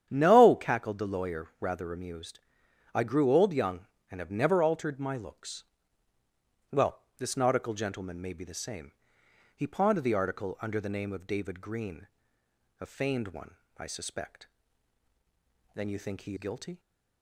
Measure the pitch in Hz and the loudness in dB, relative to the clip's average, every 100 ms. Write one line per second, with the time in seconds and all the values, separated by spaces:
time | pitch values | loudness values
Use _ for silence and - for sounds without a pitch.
0 | _ 135 160 233 226 127 - 117 113 101 | _ 2 8 12 10 8 0 -2 -2 -4
1 | 101 95 92 82 78 _ 95 90 87 87 | -4 -2 -2 -4 -8 _ -4 -2 -6 -8
2 | 90 82 85 - _ _ _ _ _ 113 | -8 -10 -14 -18 _ _ _ _ _ -2
3 | 117 143 135 147 202 143 98 90 - _ | 0 2 6 6 6 2 -2 -4 -14 _
4 | _ 92 87 101 151 185 160 160 156 135 | _ -12 -6 0 2 4 2 0 -6 -6
5 | 139 131 90 - - - _ _ _ _ | -6 -6 -10 -14 -16 -16 _ _ _ _
6 | _ _ _ _ _ _ _ 143 113 - | _ _ _ _ _ _ _ 2 2 0
7 | _ _ 127 - 127 127 117 104 107 101 | _ _ -8 0 2 2 -2 -4 -6 -6
8 | 92 87 92 85 87 85 - 98 71 _ | -10 -8 -10 -10 -12 -10 -10 -10 -14 _
9 | _ _ _ _ _ _ 143 - 202 202 | _ _ _ _ _ _ -8 0 2 2
10 | 127 104 92 - 98 - 110 107 98 101 | 2 0 0 -4 -8 -6 -6 -4 -4 -4
11 | 101 95 95 101 98 90 101 113 107 78 | -6 -8 -6 -6 -6 -10 -8 -8 -8 -10
12 | - _ _ _ _ _ _ _ 95 - | -18 _ _ _ _ _ _ _ -16 -4
13 | 135 131 101 80 - _ _ - 78 - | -2 -2 -4 -10 -14 _ _ -14 -12 -10
14 | - - - _ - _ _ _ _ _ | -10 -10 -10 _ -20 _ _ _ _ _
15 | _ _ _ _ _ _ _ 107 104 101 | _ _ _ _ _ _ _ -8 -6 -6
16 | - 95 - 95 101 123 - 180 _ _ | -8 -10 -10 -8 -8 -10 -12 -16 _ _
17 | _ _ | _ _